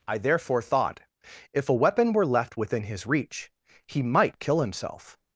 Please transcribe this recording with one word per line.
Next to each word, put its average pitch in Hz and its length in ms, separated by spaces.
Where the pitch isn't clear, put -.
I 107 100
therefore 127 440
thought 123 400
if 139 160
a 139 40
weapon 202 400
were 208 120
left 123 320
within 110 260
his 101 220
reach - 460
he 143 160
might 135 360
kill 156 220
himself. - 560